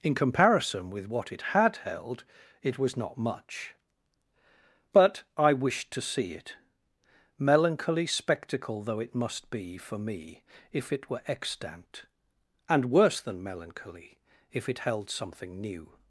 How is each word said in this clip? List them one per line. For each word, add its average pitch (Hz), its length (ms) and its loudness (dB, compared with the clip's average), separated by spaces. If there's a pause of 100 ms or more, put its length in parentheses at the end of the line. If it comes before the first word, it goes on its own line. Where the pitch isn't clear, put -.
In 147 120 2
comparison 131 720 4
with 98 180 -8
what 113 240 -6
it - 100 -10 (120)
had 220 240 4
held, 147 460 -8 (400)
it 131 160 -2
was 131 180 0
not 110 200 -6
much. - 580 -6 (1160)
But 190 300 8 (140)
I 151 160 6
wished 131 380 -2
to 127 100 -4
see 98 320 -4
it, - 220 -14 (840)
melancholy 160 720 4
spectacle - 760 -2
though 110 180 -4
it 123 140 -6
must - 360 -4
be 92 280 -8
for 104 220 -8
me 95 440 -8 (280)
if 139 200 -4
it 139 180 -4
were 123 180 -6
extant, - 800 -10 (600)
and 143 180 4
worse 165 360 4
than 95 220 -8
melancholy 87 760 -12 (340)
if - 160 -4
it 123 120 -4
held 107 300 -4
something 90 520 -10
new. 90 320 -10 (180)